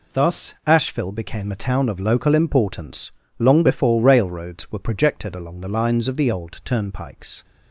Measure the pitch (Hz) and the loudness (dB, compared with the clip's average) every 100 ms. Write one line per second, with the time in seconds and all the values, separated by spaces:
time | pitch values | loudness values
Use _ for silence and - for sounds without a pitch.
0 | _ 135 151 - - - - 160 - - | _ 0 0 0 -4 -6 2 2 2 -4
1 | 95 104 110 110 101 98 - 127 131 92 | -6 -6 -6 -4 -4 -4 -2 0 0 0
2 | 101 120 151 151 165 139 101 - 76 - | 0 2 2 2 2 2 0 -4 -10 -8
3 | - - _ - 120 151 156 - 127 117 | -10 -12 _ 0 4 6 4 2 0 4
4 | 123 131 92 87 85 87 - 107 - 101 | 6 6 2 -4 -8 -10 -10 -4 -4 0
5 | 151 - 101 90 85 90 95 107 117 120 | 0 0 -10 -8 -10 -10 -4 -2 2 0
6 | 113 135 139 95 85 - - 120 101 - | 0 0 0 -2 -6 -14 -4 -2 -2 -6
7 | 76 - - - _ _ _ | -10 -12 -10 -10 _ _ _